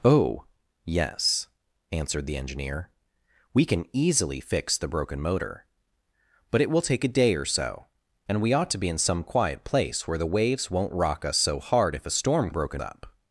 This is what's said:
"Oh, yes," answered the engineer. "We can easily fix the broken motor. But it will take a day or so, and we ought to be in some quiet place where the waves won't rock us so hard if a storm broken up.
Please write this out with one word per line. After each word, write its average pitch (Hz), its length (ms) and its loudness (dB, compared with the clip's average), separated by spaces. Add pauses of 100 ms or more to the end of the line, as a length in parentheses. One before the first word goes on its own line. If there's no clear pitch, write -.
"Oh, 123 420 6 (400)
yes," - 640 -2 (440)
answered 76 340 -2
the 71 120 -4
engineer. 67 520 -6 (640)
"We 147 120 6
can 85 260 0
easily 123 480 0
fix - 380 -2
the 80 100 -4
broken 71 320 -4
motor. 87 460 -4 (880)
But 117 100 2
it 127 80 2
will 160 120 2
take 135 220 0
a 131 100 0
day 120 220 4
or 69 100 -4
so, 58 420 -4 (420)
and 104 120 0
we 113 120 2
ought 165 180 0
to 113 60 -2
be 92 100 -2
in 82 100 0
some 87 280 0
quiet 92 400 -2
place 107 420 -2
where 85 100 -2
the 82 80 0
waves 107 460 0
won't 92 220 0
rock 82 320 0
us - 120 -2
so 71 220 0
hard 92 360 2
if 71 100 -10
a 82 60 -6
storm 135 380 0
broken 73 320 -4
up. - 320 -10 (200)